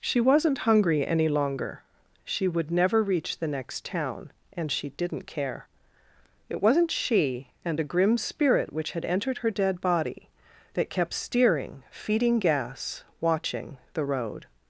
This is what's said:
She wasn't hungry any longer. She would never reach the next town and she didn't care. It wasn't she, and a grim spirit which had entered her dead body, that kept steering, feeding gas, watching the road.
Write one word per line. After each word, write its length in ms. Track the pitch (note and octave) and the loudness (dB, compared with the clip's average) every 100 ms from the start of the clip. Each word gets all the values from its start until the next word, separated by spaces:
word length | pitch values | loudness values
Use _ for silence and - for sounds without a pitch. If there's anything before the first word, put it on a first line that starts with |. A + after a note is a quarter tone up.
She 180 | - B3 | -2 2
wasn't 400 | A#3+ D4 D#4 C4+ | 4 4 2 0
hungry 460 | A3+ A3 F3+ D#3 | 4 4 6 2
any 240 | - E3 D#3 | 2 2 2
longer. 540 | D3 C#3+ C#3 A#2+ - _ _ _ _ | 2 0 -2 -6 -8 _ _ _ _
She 220 | - - F#3 | -8 -2 0
would 240 | E3 D3+ | 0 0
never 320 | E3+ F#3 A3 | 2 2 2
reach 340 | G3+ F3+ - - | 2 0 -2 -6
the 100 | D#3 | -4
next 380 | C#3+ C3 - | -4 -6 -12
town 460 | - F3+ C#3+ F2 - _ _ | -6 -4 -4 -6 -12 _ _
and 180 | - D#3 | -6 -4
she 180 | - C#3+ | -4 -6
didn't 380 | - F3 C#3+ - | -6 -4 -4 -6
care. 400 | - C#3 A#2+ - _ _ _ _ _ _ _ _ | -6 -4 -6 -14 _ _ _ _ _ _ _ _
It 120 | - | 2
wasn't 300 | G#3 D4 E4+ | 4 4 2
she, 580 | - - G#3+ C#3+ B2+ - _ | -2 2 2 2 -2 -10 _
and 160 | F3 D#3 | -4 -2
a 60 | |
grim 340 | D3+ F3 G3 A#3 | 0 2 4 2
spirit 560 | - - C#4+ F#3 A#2+ | -2 0 2 4 2
which 180 | D#3 D3+ | -4 -4
had 140 | E3+ - | -4 -2
entered 320 | F#3 C4 B3+ | -2 -2 -2
her 100 | A3+ | -2
dead 300 | G#3 F#3+ F#3 | 0 -2 0
body, 500 | F#3 F3 D3+ - _ _ _ - _ | 0 0 0 -6 _ _ _ -20 _
that 140 | - - | -4 -2
kept 240 | F#3 E3+ | 0 -2
steering, 720 | - - B3 B3 D3+ D#2+ C#3 - | -4 -2 2 4 2 -4 -12 -18
feeding 480 | - - G#3+ A#3+ A#3 | -12 -2 0 2 2
gas, 640 | F3 C#3+ A#2+ C3 - - - _ | 2 2 -2 -10 -12 -12 -20 _
watching 600 | E3 D#3+ - A#2 - C#3 _ | 0 0 -2 -6 -8 -14 _
the 100 | - | -4
road. 420 | C#3+ C3+ A2+ F#2+ - _ | -2 -2 -2 -8 -14 _